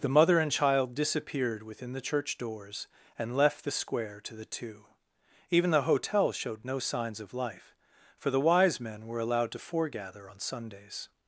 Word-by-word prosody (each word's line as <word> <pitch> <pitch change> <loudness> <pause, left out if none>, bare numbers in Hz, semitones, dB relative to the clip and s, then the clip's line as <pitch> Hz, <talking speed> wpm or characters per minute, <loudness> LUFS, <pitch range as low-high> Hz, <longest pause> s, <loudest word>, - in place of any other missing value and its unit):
The 140 - 0
mother 160 +5 +8
and 155 -2 +1
child 135 -3 +3
disappeared 135 -6 -1
within 110 +3 -10
the 135 - -5
church 145 +2 -1
doors 105 -3 -7 0.3
and 120 +3 -3
left 145 +1 +4
the - - -2
Square 110 -6 -3
to 110 - -9
the 110 0 -10
two. 110 -4 -8 0.7
Even 175 +1 +5
the 155 -4 +5
hotel 200 +10 +3
showed 110 +1 -5
no 130 +1 -2
signs 115 -3 -2
of 110 +3 -12
life, 125 -7 -6 0.4
for 140 - -1
the 135 - +3
wise 175 +2 +6
men 110 -2 -9
were 115 +1 -5
allowed 120 0 +1
to - - -7
foregather 105 - -4
on 95 0 -17
Sundays. 105 -4 -7
125 Hz, 180 wpm, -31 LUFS, 110-145 Hz, 0.7 s, mother